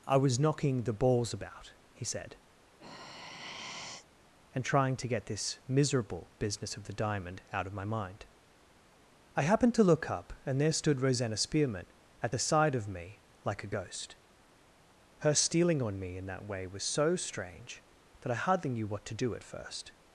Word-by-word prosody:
"I 135 - +6
was 135 -2 +4
knocking 150 -5 +2
the 115 -3 -2
balls 120 -2 +4
about," - - -11 0.2
he - - -11
said, - - -5 2.2
"and 130 - -2
trying 135 -2 +3
to 125 - -5
get 120 -5 -2
this 105 -2 -3
miserable 130 - +1
business 105 -1 -3
of 105 - -13
the 100 - -11
Diamond 100 -3 -4
out 95 - -2
of 95 - -10
my 95 -2 -7
mind. 105 -2 -5 1.1
I - - +4
happened 230 +3 +5
to 225 -2 +8
look 165 -4 +5
up, - - -6
and 135 0 0
there 155 +2 +4
stood 150 -4 +2
Rosanna 125 -4 +2
Spearman 120 - +1 0.4
at - - -2
the - - -2
side 155 -3 +5
of 110 -4 -4
me, 95 0 -12 0.2
like - - -4
a - - -7
ghost! - - -6 1.0
Her 150 0 +5
stealing 170 0 +5
on 105 -5 -2
me 95 -1 -8
in 95 - -10
that 95 +2 -9
way 95 -2 -6
was 95 +2 -7
so 155 +4 +3
strange, 95 - -7 0.4
that - - -5
I 120 - -1
hardly 185 -5 +2
knew 115 -4 -3
what 105 0 -7
to 115 - -7
do 125 +2 -1
at - - -12
first. - - -10
120 Hz, 175 wpm, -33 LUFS, 100-145 Hz, 2.2 s, to